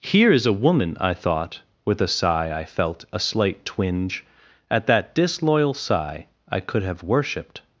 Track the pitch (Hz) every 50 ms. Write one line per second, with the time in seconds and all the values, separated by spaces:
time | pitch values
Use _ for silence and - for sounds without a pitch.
0 | - - - 202 226 240 170 123 110 120 101 98 113 156 180 139 92 85 - -
1 | - 92 87 - - 90 82 78 82 - - - _ _ _ _ _ 104 101 -
2 | 98 87 - - - 87 82 80 82 82 80 80 80 - - - 90 82 85 -
3 | - _ - 104 - - - 110 104 98 87 - _ - - - 98 92 90 90
4 | 92 92 - - - _ _ _ _ _ _ _ _ _ 117 113 110 - 117 107
5 | - - _ 156 170 170 - - 160 156 151 151 147 143 127 - - - 107 82
6 | 78 73 76 78 - _ _ _ _ _ 101 101 98 - - 110 95 92 87 -
7 | - 85 113 143 139 - - 87 78 _ _ - _ _ _ _